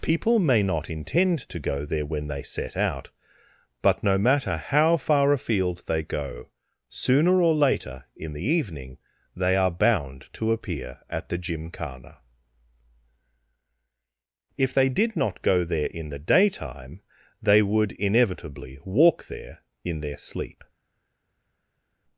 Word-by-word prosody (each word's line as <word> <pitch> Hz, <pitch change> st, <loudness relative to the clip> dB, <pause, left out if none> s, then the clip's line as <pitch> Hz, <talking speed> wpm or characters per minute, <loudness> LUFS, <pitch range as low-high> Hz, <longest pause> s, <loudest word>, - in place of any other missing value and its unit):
People 220 Hz, +9 st, +2 dB
may 130 Hz, -, +4 dB
not 85 Hz, -6 st, -2 dB
intend 160 Hz, -, 0 dB
to 85 Hz, -, -6 dB
go 70 Hz, -1 st, -3 dB
there 75 Hz, 0 st, -2 dB
when 75 Hz, -1 st, -4 dB
they 70 Hz, -2 st, -5 dB
set -, -, -5 dB
out, -, -, -2 dB, 0.7 s
but -, -, +2 dB
no 95 Hz, -1 st, +3 dB
matter 130 Hz, +8 st, +2 dB
how 155 Hz, +4 st, +3 dB
far 145 Hz, -1 st, +3 dB
afield 95 Hz, -9 st, -1 dB
they 80 Hz, -1 st, 0 dB
go, 70 Hz, -5 st, -6 dB, 0.4 s
sooner 170 Hz, +8 st, +3 dB
or 165 Hz, -2 st, +4 dB
later 130 Hz, -, 0 dB
in 80 Hz, -1 st, -7 dB
the 75 Hz, -, -6 dB
evening 85 Hz, -, -2 dB, 0.4 s
they 95 Hz, +1 st, +1 dB
are 95 Hz, -1 st, +3 dB
bound 85 Hz, -, 0 dB
to 110 Hz, 0 st, 0 dB
appear 70 Hz, -, -5 dB
at -, -, -5 dB
the 85 Hz, -, -1 dB
Gymkhana. 80 Hz, -6 st, -7 dB, 2.4 s
If 130 Hz, -1 st, +1 dB
they 135 Hz, 0 st, +4 dB
did 220 Hz, -, 0 dB
not 100 Hz, -5 st, -2 dB
go 90 Hz, -2 st, +3 dB
there 80 Hz, -3 st, -1 dB
in 80 Hz, -2 st, -8 dB
the 70 Hz, -1 st, -7 dB
daytime 85 Hz, -, +1 dB, 0.4 s
they 105 Hz, -1 st, +6 dB
would 105 Hz, 0 st, +1 dB
inevitably 95 Hz, -, -1 dB
walk 150 Hz, -, +4 dB
there -, -, -10 dB, 0.2 s
in 80 Hz, -3 st, -4 dB
their 75 Hz, -2 st, -5 dB
sleep. -, -, -7 dB
95 Hz, 135 wpm, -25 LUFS, -, 2.4 s, they